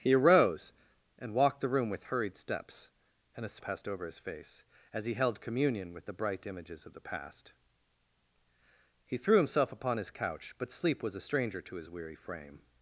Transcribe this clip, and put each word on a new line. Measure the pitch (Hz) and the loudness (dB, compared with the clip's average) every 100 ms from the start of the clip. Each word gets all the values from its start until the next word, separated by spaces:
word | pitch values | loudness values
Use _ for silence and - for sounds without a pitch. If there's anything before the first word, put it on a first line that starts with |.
He | 131 | 6
arose, | 131 147 180 110 78 - _ _ _ _ _ | 8 10 10 8 2 -10 _ _ _ _ _
and | 117 | -4
walked | 110 135 - | 4 4 2
the | 131 | 0
room | 135 117 | 2 0
with | 95 | -2
hurried | - 127 104 | -4 -2 -2
steps, | - - 101 - - - _ _ _ _ | -6 -6 -6 -6 -18 -20 _ _ _ _
and | - | -12
a | 110 - | -10 -8
passed | - 95 - | -8 -6 -6
over | 95 85 | -6 -6
his | - | -8
face, | - 78 76 - _ _ _ | -10 -10 -14 -20 _ _ _
as | 113 | -6
he | 110 | -4
held | 110 131 104 | 0 0 -2
communion | - 120 143 110 90 | -6 0 0 0 -6
with | 87 - | -10 -12
the | |
bright | 90 107 95 104 | -4 -4 -4 -8
images | 92 80 82 85 | -10 -10 -14 -14
of | |
the | - | -16
past. | - 80 71 - - _ _ _ _ _ _ _ _ _ _ _ _ _ _ _ | -10 -10 -10 -16 -20 _ _ _ _ _ _ _ _ _ _ _ _ _ _ _
He | _ 123 | _ -4
threw | - 214 | 6 6
himself | 143 156 135 | 6 2 2
upon | 120 131 113 | 0 -2 -2
his | 98 | -4
couch, | - 98 80 - - | -4 -6 -4 -12 -10
but | - | -10
sleep | - 175 135 | -2 0 0
was | 113 | -4
a | 92 | -6
stranger | - 143 117 92 | -2 0 0 -4
to | - 92 | -8 -10
his | 80 | -10
weary | 87 80 78 | -10 -10 -12
frame. | - 85 73 71 _ _ | -12 -12 -12 -20 _ _